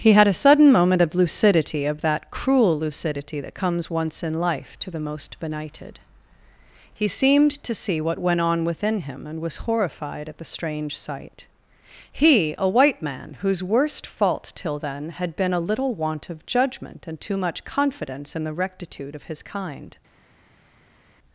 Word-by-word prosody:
He 220 Hz, -1 st, +7 dB
had 210 Hz, 0 st, +8 dB
a 200 Hz, -, +4 dB
sudden 290 Hz, -, +8 dB
moment 185 Hz, -6 st, +5 dB
of 165 Hz, -, -1 dB
lucidity 170 Hz, -4 st, +4 dB
of 150 Hz, +1 st, -3 dB
that 155 Hz, -1 st, -2 dB
cruel 250 Hz, -10 st, +3 dB
lucidity 150 Hz, -1 st, -2 dB
that 140 Hz, -, -10 dB
comes 175 Hz, -3 st, -3 dB
once 160 Hz, -1 st, -2 dB
in 160 Hz, 0 st, -3 dB
life 170 Hz, -4 st, -3 dB
to -, -, -5 dB
the 165 Hz, -3 st, -7 dB
most 150 Hz, -1 st, -7 dB
benighted. 155 Hz, -1 st, -9 dB, 0.9 s
He 210 Hz, -, -2 dB
seemed 280 Hz, +8 st, +5 dB
to 230 Hz, -, -2 dB
see 175 Hz, -6 st, +2 dB
what 165 Hz, +1 st, -2 dB
went 175 Hz, -1 st, 0 dB
on 170 Hz, 0 st, 0 dB
within 205 Hz, +5 st, -2 dB
him, 140 Hz, -1 st, -11 dB
and 160 Hz, +1 st, -8 dB
was 165 Hz, +5 st, -4 dB
horrified 170 Hz, -9 st, -3 dB
at 155 Hz, -, -13 dB
the 165 Hz, -, -11 dB
strange 150 Hz, -3 st, -4 dB
sight. -, -, -5 dB, 0.7 s
He, 225 Hz, -, +4 dB
a 190 Hz, -, 0 dB
white 255 Hz, -, +4 dB
man 145 Hz, 0 st, -8 dB
whose 195 Hz, -2 st, 0 dB
worst 240 Hz, +11 st, +1 dB
fault -, -, -2 dB
till 150 Hz, -4 st, -4 dB
then 145 Hz, +1 st, -7 dB
had 170 Hz, -1 st, -6 dB
been 185 Hz, -2 st, -1 dB
a 175 Hz, -, +1 dB
little 220 Hz, +9 st, -2 dB
want 155 Hz, -2 st, -5 dB
of 160 Hz, -1 st, -14 dB
judgment 255 Hz, +2 st, -2 dB
and 160 Hz, -2 st, -10 dB
too 200 Hz, -2 st, -3 dB
much 180 Hz, -4 st, -4 dB
confidence 150 Hz, -, -3 dB
in 160 Hz, -, -4 dB
the 155 Hz, 0 st, -5 dB
rectitude 175 Hz, -5 st, -7 dB
of 150 Hz, -, -14 dB
his 160 Hz, -2 st, -6 dB
kind! 190 Hz, -8 st, -10 dB
170 Hz, 175 wpm, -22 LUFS, 155-205 Hz, 0.9 s, had